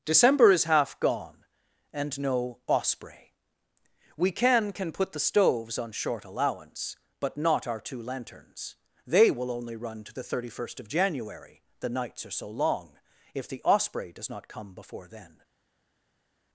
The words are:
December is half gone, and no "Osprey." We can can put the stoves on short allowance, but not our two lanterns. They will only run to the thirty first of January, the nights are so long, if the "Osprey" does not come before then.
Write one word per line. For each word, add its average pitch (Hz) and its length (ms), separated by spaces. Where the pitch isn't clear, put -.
December 240 480
is 175 120
half 156 360
gone, 104 460
and 147 260
no 127 500
"Osprey." - 680
We 180 160
can 226 400
can 170 220
put 190 180
the - 140
stoves 123 520
on 117 140
short 117 320
allowance, 98 720
but 135 160
not 147 320
our 110 140
two 123 200
lanterns. 113 760
They 190 240
will 127 220
only 120 240
run 110 300
to - 80
the 123 100
thirty 120 300
first - 260
of 110 80
January, 117 760
the 123 80
nights 123 360
are 101 120
so 107 120
long, 110 480
if 135 120
the - 200
"Osprey" 123 480
does - 160
not 107 180
come 104 260
before 95 360
then. 92 280